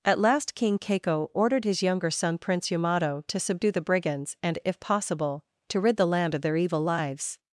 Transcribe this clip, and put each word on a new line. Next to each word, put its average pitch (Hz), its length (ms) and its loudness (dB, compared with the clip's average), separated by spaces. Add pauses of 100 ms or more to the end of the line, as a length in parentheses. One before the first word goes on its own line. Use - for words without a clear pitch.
At 196 140 4
last 214 380 2
King 202 240 0
Keiko 165 520 0
ordered 233 320 2
his 202 200 0
younger 185 260 0
son 170 300 -2
Prince 180 320 -2
Yamato 170 560 0
to 190 120 -4
subdue 208 320 0
the 180 100 -2
brigands 156 600 -2
and, 170 220 0
if 185 160 -2
possible, 156 640 -2 (240)
to 202 120 -2
rid 220 180 2
the 190 80 4
land 175 280 2
of 147 60 -2
their 156 160 0
evil 170 240 0
lives. 156 580 -4 (200)